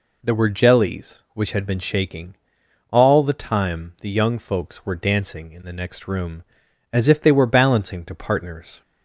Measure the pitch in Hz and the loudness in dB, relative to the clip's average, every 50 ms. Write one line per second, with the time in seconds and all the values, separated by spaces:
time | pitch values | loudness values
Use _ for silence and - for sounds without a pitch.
0 | _ _ _ _ _ 117 117 107 113 107 101 - 123 120 127 123 104 90 90 - | _ _ _ _ _ -2 0 2 0 0 2 4 4 6 6 6 4 0 -2 -10
1 | - - - _ _ _ _ 107 107 - - 104 98 98 95 92 - - - 98 | -16 -18 -20 _ _ _ _ -6 -6 -2 -2 -4 -4 -2 -6 -6 -6 -4 -2 -2
2 | 95 92 - 85 85 90 - _ _ _ _ _ _ _ _ _ _ _ 110 120 | -2 -4 -8 -14 -14 -14 -18 _ _ _ _ _ _ _ _ _ _ _ 4 6
3 | 127 135 143 151 143 139 139 - - - 117 104 98 90 85 82 82 87 _ _ | 6 8 6 4 4 2 -4 -4 -4 -4 -2 -2 0 -2 -4 -6 -8 -14 _ _
4 | - 104 98 107 107 117 120 110 - - 101 90 85 - - - _ 98 92 82 | -10 -4 0 0 0 0 0 -4 -4 -4 -4 -4 -4 -6 -16 -12 _ -8 -6 -2
5 | - 101 101 104 98 - - 80 80 80 80 90 87 90 90 90 90 87 - - | 0 0 0 0 -2 -4 -12 -14 -16 -16 -18 -16 -14 -12 -10 -8 -10 -10 -10 -14
6 | - - 95 92 87 85 82 82 - _ _ _ _ _ _ _ _ _ - 120 | -8 -6 -4 -4 -4 -6 -8 -12 -16 _ _ _ _ _ _ _ _ _ -2 0
7 | 117 143 151 - - 156 143 139 131 117 113 123 131 135 127 110 95 - 98 90 | 2 2 2 4 4 2 4 4 2 4 4 2 4 4 2 0 0 -4 -10 -10
8 | 82 - 92 - - - 107 90 85 87 87 - - - - - _ _ _ _ | -10 -12 -14 -12 -4 -4 -4 -4 -4 -8 -14 -14 -16 -20 -20 -20 _ _ _ _